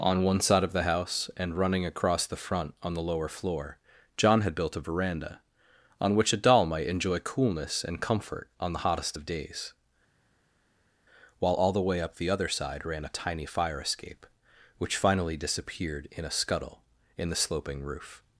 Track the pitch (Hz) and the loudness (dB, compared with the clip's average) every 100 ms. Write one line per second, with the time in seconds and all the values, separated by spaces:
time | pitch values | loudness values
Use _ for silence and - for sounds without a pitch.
0 | 90 92 95 95 - 95 90 90 85 85 | 4 4 4 4 6 6 6 0 0 0
1 | 87 - - - 90 82 95 95 87 - | 0 -4 -6 -6 -4 0 2 2 -2 0
2 | 92 85 - 90 - 92 76 - 90 82 | 2 2 -2 -6 -4 -2 -4 -6 -6 -4
3 | 85 82 78 - 92 80 71 - _ - | -2 -2 -4 -4 -4 -4 -6 -14 _ -20
4 | _ - 107 110 98 80 80 - 78 85 | _ 2 4 6 2 -2 -4 -4 -4 -2
5 | 92 82 - - _ _ _ _ _ _ | -2 -4 -8 -14 _ _ _ _ _ _
6 | 98 104 107 107 127 123 82 80 65 90 | 2 4 4 4 6 6 6 0 -2 0
7 | 95 87 - - 120 80 80 - - 85 | 0 -2 -2 0 0 0 -4 -6 -4 -6
8 | - 107 - - - _ 90 85 92 82 | 0 0 0 -12 -12 _ -4 0 0 0
9 | - 76 76 80 - - - _ _ _ | -4 -8 -6 -6 -6 -12 -12 _ _ _
10 | _ _ _ _ _ _ _ _ _ _ | _ _ _ _ _ _ _ _ _ _
11 | _ - - _ 90 90 92 98 92 90 | _ -20 -20 _ 2 4 4 4 2 0
12 | 82 - 87 95 87 - 71 71 82 78 | -2 -2 0 0 0 -2 -4 -6 -6 -6
13 | 76 - 90 82 73 - 82 71 - - | -6 -6 -4 -4 -4 0 0 -2 -6 -6
14 | 76 - - _ _ - - _ 87 - | -8 -16 -20 _ _ -20 -20 _ -2 4
15 | 98 95 85 82 76 - - - 85 71 | 4 4 0 -2 -4 -4 -6 -8 -6 -6
16 | 69 - 78 - - 87 - - _ _ | -10 -10 -4 -4 -2 -2 -4 -14 _ _
17 | _ - 85 82 - 78 73 69 69 71 | _ -6 -4 -2 -2 -2 -4 -8 -8 -10
18 | - - _ | -12 -20 _